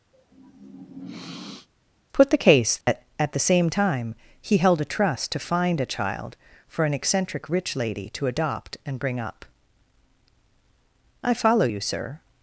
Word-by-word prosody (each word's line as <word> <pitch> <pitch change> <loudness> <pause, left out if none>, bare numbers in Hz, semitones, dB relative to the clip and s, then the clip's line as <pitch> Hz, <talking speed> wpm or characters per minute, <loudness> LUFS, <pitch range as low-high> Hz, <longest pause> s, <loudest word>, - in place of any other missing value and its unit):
Put 275 +1 +6
the 300 - +5
case 125 - +6
that, - - -2 0.2
at 150 -2 -1
the 140 - -2
same 175 +2 +4
time 155 - -1 0.3
he 205 - +2
held 180 -3 +4
a - - -1
trust 190 - -1
to - - -3
find 175 -1 -1
a 130 - 0
child - - -5 0.3
for 160 - -1
an 150 - 0
eccentric 185 +5 -1
rich 180 0 -2
lady 105 -6 -5
to 140 - -4
adopt 150 +4 -4
and 135 -3 -7
bring 130 -1 -3
up." 115 -2 -9 1.8
"I 245 - +2
follow 225 - +3
you, 105 -4 -3
sir." 140 +7 -5
155 Hz, 145 wpm, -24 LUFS, 130-185 Hz, 1.8 s, Put